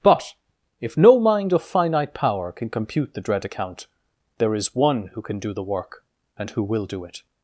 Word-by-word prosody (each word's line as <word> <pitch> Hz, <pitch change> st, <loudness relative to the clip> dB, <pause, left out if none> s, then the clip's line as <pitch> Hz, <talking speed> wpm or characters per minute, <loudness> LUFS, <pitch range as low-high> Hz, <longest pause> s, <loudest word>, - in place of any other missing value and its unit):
But, -, -, +5 dB, 0.5 s
if -, -, -8 dB
no 250 Hz, +1 st, +10 dB
mind 210 Hz, -4 st, +2 dB
of 170 Hz, -, +4 dB
finite 160 Hz, -6 st, 0 dB
power 100 Hz, -11 st, -2 dB
can 115 Hz, +5 st, -8 dB
compute 120 Hz, +5 st, -4 dB
the -, -, -8 dB
dread 100 Hz, -2 st, -2 dB
account, 90 Hz, -2 st, -8 dB, 0.5 s
there 110 Hz, -2 st, +1 dB
is 100 Hz, -2 st, -2 dB
One 125 Hz, -7 st, +1 dB
who 110 Hz, -, -9 dB
can 105 Hz, -1 st, -7 dB
do 105 Hz, 0 st, -6 dB
the 100 Hz, -, -7 dB
work, 95 Hz, -2 st, -7 dB, 0.3 s
and -, -, -7 dB
who 110 Hz, -, -2 dB
will 105 Hz, 0 st, -3 dB
do 95 Hz, -1 st, -9 dB
it. 85 Hz, 0 st, -14 dB
110 Hz, 200 wpm, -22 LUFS, 100-150 Hz, 0.5 s, no